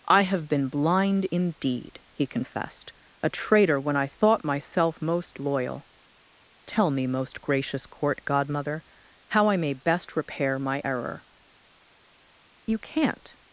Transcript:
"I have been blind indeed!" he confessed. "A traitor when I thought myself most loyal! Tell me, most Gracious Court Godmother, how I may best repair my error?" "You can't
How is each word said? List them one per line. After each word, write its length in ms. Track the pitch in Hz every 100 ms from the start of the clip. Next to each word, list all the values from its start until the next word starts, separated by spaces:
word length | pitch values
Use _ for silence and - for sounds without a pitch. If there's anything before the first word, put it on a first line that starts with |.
| -
"I 160 | 190
have 240 | 185 185 151
been 200 | 143 135
blind 580 | 143 156 185 196 196
indeed!" 720 | 185 175 180 - 135 123 - - _
he 140 | -
confessed. 680 | 139 123 - - - - - - - _
"A 80 | -
traitor 500 | - - 214 190 139
when 160 | 143
I 120 | 143 139
thought 360 | - 214 220
myself 560 | 156 143 - - 165 160
most 400 | 160 170 - -
loyal! 460 | 139 139 127 131 - _ _ _ _ _ _ _
Tell 240 | - - 180
me, 160 | 135
most 340 | 127 131 131 -
Gracious 460 | - 139 - 135
Court 360 | - - 143 -
Godmother, 580 | - 143 143 147 143 156 - - - - _
how 180 | 214 208
I 100 | 190
may 160 | 156
best 420 | 131 165 175 -
repair 420 | - - - 139 135
my 240 | 135 139
error?" 440 | - 127 135 - - _ _ _ _ _ _ _ _ _ _ _ _ _
"You 140 | - 220
can't 560 | - 302 311 - - - _